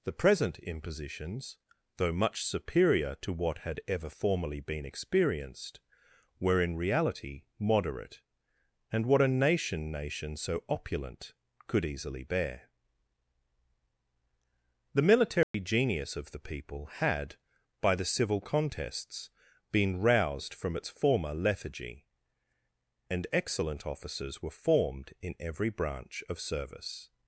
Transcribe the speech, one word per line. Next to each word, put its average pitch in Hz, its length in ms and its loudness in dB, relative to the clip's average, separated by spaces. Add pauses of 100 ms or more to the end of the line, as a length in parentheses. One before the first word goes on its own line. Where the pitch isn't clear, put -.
The 95 80 -4
present 139 460 4
impositions, 80 1000 -8 (380)
though 87 160 2
much 92 300 0
superior 90 760 2
to - 100 -4
what 85 280 -2
had 82 280 -6
ever 78 220 -2
formerly 85 540 0
been 76 240 -6
experienced, 80 960 -2 (580)
were 92 220 4
in 85 160 2
reality 90 720 -2 (120)
moderate, 92 640 0 (720)
and 113 120 0
what 135 160 6
a 135 60 6
nation 131 640 2
nation 76 460 -6
so - 320 -2
opulent - 640 -6 (340)
could 101 160 2
easily 71 400 -6
bear. 73 460 -2 (2250)
The 139 160 4
military 208 500 4
genius 98 560 0
of 73 160 -8
the 71 80 -10
people 71 460 -8
had, 76 500 -2 (460)
by 95 140 6
the 92 100 -2
civil 101 340 0
contests, - 880 -4 (400)
been 95 320 2
roused 95 520 2
from 85 240 -4
its - 100 -6
former 98 460 2
lethargy; 78 720 -4 (1040)
and 90 240 -2
excellent 78 520 -2
officers - 560 -8
were 80 80 -6
formed 78 720 0
in 87 200 -8
every 82 280 -2
branch 73 600 -6
of 85 100 -6
service. - 680 -8 (180)